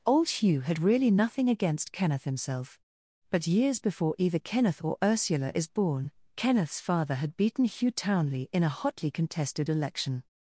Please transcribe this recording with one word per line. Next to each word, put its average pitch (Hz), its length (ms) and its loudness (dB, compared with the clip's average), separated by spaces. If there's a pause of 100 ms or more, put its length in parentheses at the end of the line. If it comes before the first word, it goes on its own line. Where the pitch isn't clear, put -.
Old 302 260 4
Hugh 165 320 2
had 160 180 -2
really 226 340 2
nothing 226 380 2
against 175 420 -2
Kenneth 156 320 -2
himself; 131 560 -6 (520)
but 170 180 0
years 240 320 2
before 170 360 0
either 175 220 0
Kenneth 220 460 0
or 156 180 -2
Ursula 190 520 0
is 170 120 0
born, 147 460 -2 (240)
Kenneth's 240 420 0
father 156 360 0
had 147 220 -4
beaten 226 280 0
Hugh 247 260 0
Townley 151 640 -2
in 175 100 2
a 160 60 2
hotly 151 420 -4
contested 156 580 -4
election. 139 560 -4 (220)